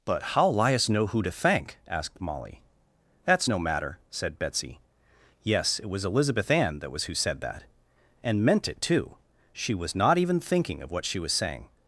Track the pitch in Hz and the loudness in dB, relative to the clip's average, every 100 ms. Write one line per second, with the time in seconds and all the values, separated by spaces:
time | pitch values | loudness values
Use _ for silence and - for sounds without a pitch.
0 | - 85 - 139 185 107 120 127 - 107 | -2 -4 0 4 4 4 4 2 2 2
1 | 107 113 92 - 170 190 71 - - 85 | 2 0 -2 0 2 2 -2 -18 -6 -6
2 | - - 90 73 53 - _ _ _ _ | -6 -8 -8 -6 -10 -16 _ _ _ _
3 | _ _ - 180 - 98 85 76 73 85 | _ _ 0 2 2 0 0 -2 -4 -10
4 | _ - 87 78 78 - 64 - _ _ | _ -6 -6 -4 -4 -4 -8 -16 _ _
5 | _ _ _ _ 107 104 - - 107 98 | _ _ _ _ 0 0 0 -4 -4 -4
6 | 95 113 143 110 - 160 101 73 71 73 | 0 2 2 0 2 2 2 -2 -8 -6
7 | - 80 98 65 64 - - _ _ _ | -6 -2 -2 -2 -8 -10 -16 _ _ _
8 | _ _ 117 104 117 208 - - - 165 | _ _ -2 2 4 4 0 -6 0 0
9 | - - _ _ _ - - 98 85 95 | 0 -14 _ _ _ -8 -4 -2 -2 2
10 | 110 175 180 175 - 180 - 76 69 87 | 4 4 2 0 2 0 0 -6 -4 -4
11 | - 95 80 - 92 64 60 _ | -4 -4 -2 -2 -2 -6 -14 _